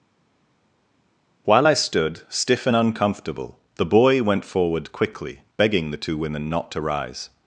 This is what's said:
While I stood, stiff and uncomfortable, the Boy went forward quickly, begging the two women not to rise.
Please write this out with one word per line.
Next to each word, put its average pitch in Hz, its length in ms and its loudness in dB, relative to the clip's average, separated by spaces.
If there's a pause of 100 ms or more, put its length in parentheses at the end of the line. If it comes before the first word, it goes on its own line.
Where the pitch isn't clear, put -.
(1500)
While 123 220 6
I 151 80 4
stood, 82 560 -2
stiff - 360 -2
and 120 80 2
uncomfortable, 104 840 -2 (160)
the 98 100 -2
Boy 123 380 4
went 101 220 0
forward 82 480 -2
quickly, - 480 -6 (160)
begging 98 340 2
the 73 60 -6
two 78 200 -6
women 76 320 -6
not 82 220 -4
to 80 100 -6
rise. 71 500 -6 (160)